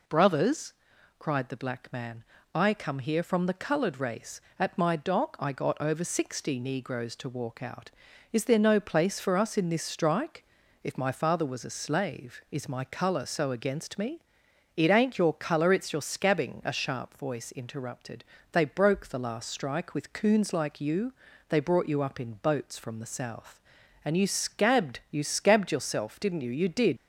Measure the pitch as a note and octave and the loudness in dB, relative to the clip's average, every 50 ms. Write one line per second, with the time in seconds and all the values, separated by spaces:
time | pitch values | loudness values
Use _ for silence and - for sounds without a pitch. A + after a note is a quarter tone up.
0 | _ _ - D#3 F3+ G3+ E3 C#3+ E3 A#3+ D#4 - - - _ _ _ _ _ _ | _ _ 4 6 6 6 6 4 2 2 2 -2 -6 -14 _ _ _ _ _ _
1 | _ _ _ _ - D#3+ D3 C3+ B2+ - C3+ - - B2+ B2 - - - - B2 | _ _ _ _ -4 -2 -2 -2 -2 -4 -8 -6 -6 -6 -6 -6 -10 -10 -8 -8
2 | A#2+ A#2 A#2 A#2 - _ - - _ _ _ E3 F#3+ G#3 G#3+ - - D#3 C#3+ C3+ | -8 -8 -10 -14 -18 _ -20 -20 _ _ _ 2 2 2 2 0 -4 -6 -6 -4
3 | A#2 D3+ D3+ E3 F3 - F#3+ F3 F3+ F3+ F3+ _ - - D4 D4 C4 F#3+ C#3 C3 | -4 -2 -2 -2 0 0 0 0 0 0 -2 _ -2 -2 0 0 0 -2 -2 -2
4 | C#3 A#2+ A2+ - - - - - _ _ _ - F#3+ G3 - - F3 F3 E3 D#3+ | -4 -4 -4 -8 -12 -16 -16 -18 _ _ _ -2 -2 -2 0 0 2 2 2 0
5 | - F#3+ F#3 G#3 D4 - - - C#3+ C#3+ C3+ - C#3+ D3 - - D3 D3+ D#3+ D#3 | 0 0 0 0 0 -2 -4 -6 -6 -6 -4 -2 0 -2 0 0 -2 -2 -2 -2
6 | F3 - - - E4 - - - - E3 C#3 B2 A#2+ C3+ C3+ C3 B2+ - C3 A#2+ | -4 -4 -2 -4 -4 -4 -6 -8 -4 -4 -4 -4 -4 -4 -6 -6 -6 -6 -6 -6
7 | A#2 A#2 - - - C3 B2 B2 A#2+ A2+ _ - C3 A#2 - - - - _ _ | -6 -8 -8 -10 -12 -10 -6 -6 -8 -8 _ -10 -10 -10 -10 -12 -16 -20 _ _
8 | - - - - - _ - A3+ - - A#3 G#3+ G#3+ A3 G#3+ G#3 - - - D#3+ | -20 -20 -20 -20 -12 _ -2 -2 4 4 4 6 8 6 6 4 2 2 2 2
9 | E3 G3 - - - G3+ F#3 F#3 A3 - - G#3+ F3+ E3+ E3 D#3 - - - - | 2 2 -2 -2 0 0 2 2 0 0 0 -2 0 0 -2 -2 -4 -6 -4 0
10 | E3+ D#3 D#3 G#3+ D4+ - _ - _ _ _ _ _ _ _ _ - D3 - - | 2 2 2 2 -2 -4 _ -20 _ _ _ _ _ _ _ _ -10 -8 -4 -2
11 | C3 C3 B2+ - E3 D#3+ E3+ E3 D#3+ C3 B2+ A#2 - B2 - - - - C#3+ F3 | -2 -2 -2 0 2 2 2 2 0 -4 -4 -8 -8 -10 -10 -10 -6 -2 -2 -2
12 | G3+ D#3+ C3 - C3 B2 - - _ _ - D3 - - C3 B2+ C3 _ - - | -2 -4 -6 -10 -14 -16 -18 -18 _ _ -8 -8 -6 -6 -6 -6 -6 _ -4 -2
13 | F#3 F#3+ F3+ C#3+ A#2+ - - - D3+ C3+ B2+ A2+ - C3+ C3+ D#3+ - - - - | 0 0 0 -2 -4 -6 -4 -2 -2 -2 -2 -2 -4 -4 -4 -4 -8 -10 -8 -6
14 | G3+ B3+ E4 E4 _ _ _ _ _ _ _ _ _ _ _ - D#3+ D#3+ G3 A3+ | -6 -6 -8 -10 _ _ _ _ _ _ _ _ _ _ _ 2 4 6 6 6
15 | B3+ C4 - - F3+ D#3+ - _ - - F3 D#3 D#3+ F3+ F#3+ F#3 - - - D3+ | 4 2 2 2 2 2 2 _ -2 0 0 2 4 4 4 2 2 -4 -6 -6
16 | - - - - - C#4+ G3+ E3+ C3+ A#2 B2 A#2+ - C3+ C3 - - - C3 A#2+ | -4 -6 -6 0 2 2 2 2 0 -4 -6 -6 -6 -4 -4 -2 -4 -4 -4 -6
17 | A#2+ - - - C#3+ C3+ B2 A#2 - - - C3+ A#2+ A#2+ - C#3+ B2+ B2 B2 _ | -6 -10 -12 -8 -6 -6 -6 -6 -10 -10 -10 -10 -12 -10 -10 -8 -8 -8 -10 _
18 | _ - A#2+ A#2 - _ - - _ _ - F3 D#3 C3+ _ F3+ F#3+ G3+ G3 - | _ -16 -16 -16 -16 _ -20 -20 _ _ 2 2 2 2 _ 4 4 4 4 2
19 | - - - B2+ B2+ A#2+ A2+ A2+ - - - - - C#3 C3+ E3 F3 - - D3+ | -4 -8 -8 -6 -6 -6 -6 -8 -8 -10 -8 -6 -6 -4 -4 -4 -6 -4 -6 -8
20 | - - _ - - G#3+ G#3+ A3 G#3 - - E3+ D3+ D3 - - D3 D3 D#3 F#3 | -8 -6 _ 0 2 4 4 4 4 2 0 -2 -2 -2 -4 -4 -2 0 0 0
21 | A#3 C4 - _ - - - - _ _ E3 D#3 C#3 - F3+ F3 - - D3+ C#3+ | -2 -4 -8 _ -20 -20 -20 -20 _ _ 2 2 4 4 2 4 4 2 0 0
22 | C#3 C3+ - - B2+ A#2 A2 G2+ - D#3 D3+ C3 - _ - - - - A2+ A2 | 0 -2 -4 -8 -8 -8 -10 -2 0 2 2 2 -2 _ -16 -12 -10 -10 -8 -8
23 | A2+ - - - C3 A#2 A2 A2+ - - - _ _ _ _ - - _ _ _ | -10 -10 -8 -8 -6 -8 -8 -12 -16 -20 -20 _ _ _ _ -20 -20 _ _ _
24 | _ D3+ D#3 F3+ G3+ F#3 - - - - _ - G3+ A3+ C4 B3+ F3+ C3 A2+ - | _ -2 0 2 2 0 0 -2 -4 -6 _ 0 2 4 4 2 2 -2 -10 -14
25 | _ _ - D3 D3 - - - _ G3 G#3+ A3 F#3 - D#3+ C3 - - - C3 | _ _ -6 -4 -4 -2 -4 2 _ 6 6 6 6 0 -2 -2 -2 -4 -4 -4
26 | G#2+ A2 - - - G3+ F3 E3 B2 A#2+ A#2+ D3 F#3 F#3+ D#3 - A#3+ F#3 B2+ - | -4 -4 -6 -4 -4 -2 -2 -2 -4 -4 0 0 0 0 2 4 4 4 2 2
27 | _ | _